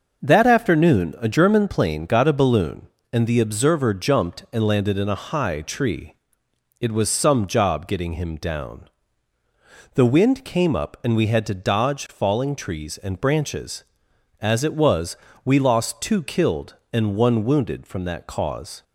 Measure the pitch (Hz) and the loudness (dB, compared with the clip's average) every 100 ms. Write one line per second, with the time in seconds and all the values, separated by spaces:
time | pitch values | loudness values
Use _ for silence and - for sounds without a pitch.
0 | _ _ 127 180 240 226 226 160 170 110 | _ _ 4 6 6 4 4 4 6 4
1 | 82 - 113 151 190 214 202 - 98 76 | 2 -2 -2 4 4 4 2 0 0 -2
2 | 82 113 143 143 135 117 80 50 - _ | 0 2 2 2 4 4 0 -6 -18 _
3 | _ 120 117 120 107 104 139 170 127 95 | _ -2 0 2 0 0 0 2 0 -2
4 | 143 135 87 - - 117 107 104 101 98 | 0 0 0 -8 -8 -2 0 0 0 -2
5 | 101 98 - 156 110 76 78 - 131 78 | -2 -6 -6 -4 -4 -6 -8 -4 -4 -4
6 | 82 _ _ _ _ _ _ _ 120 110 | -10 _ _ _ _ _ _ _ -4 -2
7 | 104 - 156 135 95 120 98 78 - 95 | -2 0 2 2 0 0 0 -2 -4 -6
8 | 87 82 85 78 85 76 62 58 - _ | -4 -6 -6 -6 -6 -6 -8 -14 -20 _
9 | _ _ _ _ _ _ _ - - - | _ _ _ _ _ _ _ -20 -6 2
10 | 120 147 233 262 - 180 175 92 73 - | 4 6 4 2 -2 0 0 0 -4 -6
11 | 123 113 107 113 107 92 110 101 131 143 | -2 0 2 0 -2 -4 -2 0 0 -2
12 | - - 98 110 139 139 - 80 76 - | -10 -4 -2 0 -4 -6 -8 -8 -8 -10
13 | 98 92 135 156 139 78 60 - _ _ | -8 -2 0 0 -2 -8 -10 -14 _ _
14 | _ _ _ _ 107 113 151 156 151 87 | _ _ _ _ -2 0 -2 0 2 2
15 | 85 - - - 127 139 131 113 - - | -4 -12 -20 -10 0 2 4 0 -2 -10
16 | - 208 147 - 147 78 69 - _ 117 | -4 -4 -2 -2 0 -2 -10 -20 _ -2
17 | 107 101 123 117 107 147 92 65 - 95 | -2 2 2 2 2 0 0 -8 -8 -8
18 | 87 82 - - 80 58 85 - _ | -6 -8 -10 -6 -4 -6 -14 -20 _